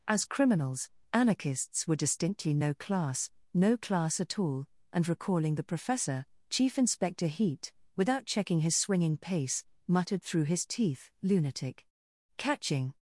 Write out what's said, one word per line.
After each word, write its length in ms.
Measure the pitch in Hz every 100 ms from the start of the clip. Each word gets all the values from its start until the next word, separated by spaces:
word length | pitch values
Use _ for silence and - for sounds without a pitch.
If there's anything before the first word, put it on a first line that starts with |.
| -
As 180 | 214
criminals, 640 | - - 277 185 135 131 - - _
anarchists 760 | 226 247 180 147 131 - - -
were 80 |
distinctly 580 | 151 147 - 165 - 165
no 200 | 147 147
class, 560 | 143 - 190 147 131 - - -
no 240 | 175 196 233
class 420 | - 185 160 -
at 200 | 175 -
all. 260 | 170 135 143 - _
And 140 | - 165
recalling 480 | 165 - 175 156
the 80 | 151
Professor, 640 | - 165 - 254 - 131 139 - _
Chief 280 | - 262 277
Inspector 480 | 247 - 180 180
Heat, 460 | 165 151 214 135 - - - -
without 300 | 190 262 -
checking 360 | 220 190 165
his 140 | 160 -
swinging 420 | - 190 165 151
pace, 460 | - 185 131 - - _ -
muttered 360 | 180 175 190
through 240 | - 165 147
his 200 | 175 -
teeth: 460 | - 202 131 - _
"Lunatic." 640 | 190 196 143 - 131 - _ _ _ _ _ -
Catching 560 | 254 185 - 143 131 - _